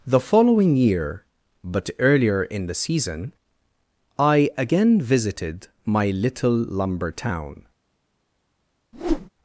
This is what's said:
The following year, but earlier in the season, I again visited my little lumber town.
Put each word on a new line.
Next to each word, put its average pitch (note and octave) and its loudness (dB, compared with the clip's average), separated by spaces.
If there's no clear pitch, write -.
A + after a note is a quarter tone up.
The B2+ 2
following G#3 4
year, F#2 0
but F2+ -4
earlier B2 2
in G2 -6
the E2+ -6
season, A2+ -6
I D3 2
again G3 2
visited G#2+ -2
my G#2+ 2
little A#2 0
lumber F#2 -4
town. D#2+ -8